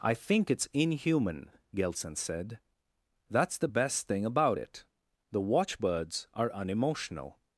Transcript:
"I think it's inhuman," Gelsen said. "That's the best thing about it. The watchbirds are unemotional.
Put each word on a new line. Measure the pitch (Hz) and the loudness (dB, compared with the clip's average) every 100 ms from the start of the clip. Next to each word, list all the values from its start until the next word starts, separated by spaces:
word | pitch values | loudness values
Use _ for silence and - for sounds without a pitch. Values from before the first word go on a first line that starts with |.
"I | 110 | 0
think | 117 - 214 196 | -2 2 2 2
it's | 127 - | 0 0
inhuman," | 139 160 151 165 160 98 76 73 - _ | 0 2 2 2 2 2 -2 -12 -20 _
Gelsen | 101 92 - 82 78 | -2 -2 -2 -8 -8
said. | - 82 98 113 _ _ _ _ _ _ _ | -6 -6 -6 -12 _ _ _ _ _ _ _
"That's | 113 180 - | 2 2 0
the | |
best | 156 110 135 - - | 0 2 0 -2 -2
thing | 98 | -2
about | 107 127 147 90 | 2 2 2 2
it. | 58 - _ _ _ _ _ | -4 -14 _ _ _ _ _
The | 107 | -2
watchbirds | 98 139 190 - 98 85 82 - - | 4 2 2 0 0 0 -2 -8 -10
are | - 117 | -4 -2
unemotional. | 98 95 104 139 151 - 82 69 - _ | -2 -2 0 0 -2 -6 -8 -10 -16 _